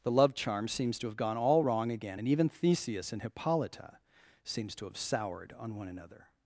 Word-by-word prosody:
The 120 - 0
love 135 +2 +7
charm 105 -2 -2
seems 115 +1 -1
to 120 - -4
have 110 - -9
gone 110 -1 -1
all 145 +7 +6
wrong 115 -4 +1
again, 105 -4 -7
and 115 +5 -3
even 160 +3 +5
Theseus 155 - 0
and 105 - -6
Hippolyta 155 +5 -3 0.5
seems - - -5
to - - -9
have - - -12
soured - - -3
on 110 -1 -10
one 105 -2 -9
another. 90 -1 -16
115 Hz, 205 wpm, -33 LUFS, 105-135 Hz, 0.5 s, love